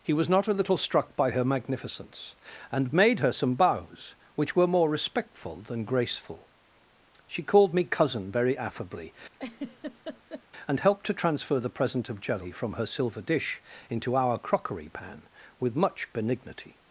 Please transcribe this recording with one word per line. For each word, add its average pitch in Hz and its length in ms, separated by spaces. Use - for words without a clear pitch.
He 156 100
was 156 160
not 185 180
a 214 60
little 190 240
struck - 380
by 131 160
her 123 140
magnificence, - 880
and 131 220
made 202 260
her 127 120
some 127 240
bows, 127 600
which 151 200
were 175 120
more 175 220
respectful 147 720
than 113 240
graceful. - 640
She - 160
called 202 320
me 180 80
cousin 120 480
very 123 260
affably, 98 560
and 139 120
helped 202 260
to 208 60
transfer 151 460
the 117 100
present 127 400
of 104 120
jelly 90 320
from 104 220
her 113 120
silver 117 340
dish - 400
into 117 260
our 123 220
crockery - 500
pan - 400
with 120 160
much - 380
benignity. - 680